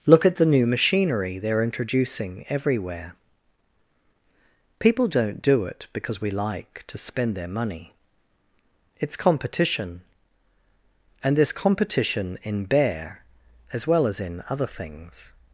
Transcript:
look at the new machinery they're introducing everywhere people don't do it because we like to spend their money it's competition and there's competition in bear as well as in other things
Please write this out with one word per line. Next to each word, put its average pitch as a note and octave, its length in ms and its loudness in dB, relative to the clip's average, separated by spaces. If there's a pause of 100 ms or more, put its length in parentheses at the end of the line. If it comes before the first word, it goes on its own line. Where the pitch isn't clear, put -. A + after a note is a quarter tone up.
look D#3+ 200 8
at F3+ 120 4
the E3 80 4
new C#3 200 6
machinery A#2+ 720 0
they're A2 260 0
introducing A#2 880 -2
everywhere F2+ 640 -4 (1600)
people A#3 280 4
don't A2+ 340 0
do C3 240 2
it - 280 -10
because G#2+ 260 -6
we G#2 120 -4
like G2+ 560 -6
to - 100 -12
spend A#2+ 380 -2
their F2 120 -6
money F2+ 460 -6 (1040)
it's D3 160 -2
competition A#2 840 0 (1200)
and C#3 140 2
there's D3 140 6
competition A#2 920 0
in G#2 240 -4
bear F#2+ 540 0 (540)
as A#2 120 -4
well D#3 220 4
as G#2 140 -2
in F2 280 -6
other C#3 160 -2
things D#2+ 680 -14 (200)